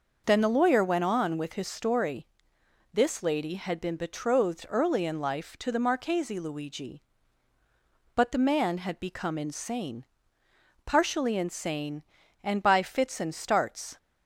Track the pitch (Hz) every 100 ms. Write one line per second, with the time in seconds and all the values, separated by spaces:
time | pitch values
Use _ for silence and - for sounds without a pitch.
0 | _ _ - 208 220 240 359 247 185 175
1 | 175 240 185 160 160 - 180 - 226 240
2 | 175 123 - _ _ _ _ _ _ 190
3 | 294 - 170 151 151 185 - 170 170 165
4 | 170 - 233 254 190 165 - 214 339 254
5 | 170 156 143 143 - - 254 233 240 254
6 | - 339 262 196 160 147 147 - 131 147
7 | _ _ _ _ _ _ _ _ _ _
8 | _ - 240 254 262 302 196 175 185 165
9 | 185 - 175 156 151 - - 240 165 117
10 | - _ _ _ _ _ _ _ - 294
11 | 339 311 254 208 175 - 175 151 147 147
12 | _ _ _ _ 202 202 202 190 185 -
13 | 262 - 165 - - 202 117 - - -
14 | _ _